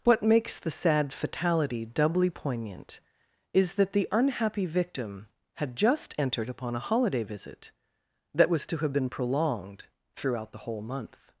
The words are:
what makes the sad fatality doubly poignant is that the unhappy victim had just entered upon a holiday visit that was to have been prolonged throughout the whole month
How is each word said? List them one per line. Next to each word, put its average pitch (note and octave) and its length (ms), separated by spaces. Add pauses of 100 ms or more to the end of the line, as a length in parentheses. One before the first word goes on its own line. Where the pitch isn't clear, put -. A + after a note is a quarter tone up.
what A#3 200
makes A3 340
the - 140
sad D3+ 420
fatality D3+ 720
doubly D#3+ 460
poignant A2+ 680 (540)
is F#3 200
that G3 200
the G3+ 180
unhappy A3+ 540
victim B2 600 (280)
had B2+ 200
just A#3 420
entered B2 320
upon A#2+ 260
a A#2+ 40
holiday G3 440
visit - 480 (640)
that D#3+ 160
was E3 160
to E3 120
have D3 140
been C3+ 180
prolonged B2 760 (300)
throughout A#2 360
the A2+ 80
whole A2 220
month A#2+ 360 (240)